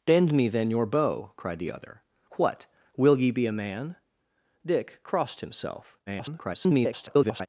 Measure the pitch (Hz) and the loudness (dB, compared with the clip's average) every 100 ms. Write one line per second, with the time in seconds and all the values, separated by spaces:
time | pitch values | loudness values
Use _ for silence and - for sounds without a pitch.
0 | - 170 175 147 117 113 110 113 110 147 | 4 4 6 4 2 0 0 0 0 0
1 | 139 64 107 - 95 85 85 - - - | 0 -2 -8 -10 -10 -6 -8 -8 -16 -20
2 | _ _ _ - 156 - - _ _ - | _ _ _ -2 -2 -2 -18 _ _ 2
3 | 139 139 127 123 113 107 101 98 151 180 | 4 6 4 2 -2 -2 -6 -6 -10 -12
4 | _ _ _ _ _ _ 165 175 - - | _ _ _ _ _ _ -2 -2 -2 -16
5 | - 185 131 - 80 - - - - _ | -4 -2 -2 -6 -8 -6 -6 -10 -16 _
6 | - 98 139 160 - 87 185 139 117 - | -10 -8 -8 -10 -8 -2 2 4 2 -4
7 | - 143 120 107 | 0 2 2 -2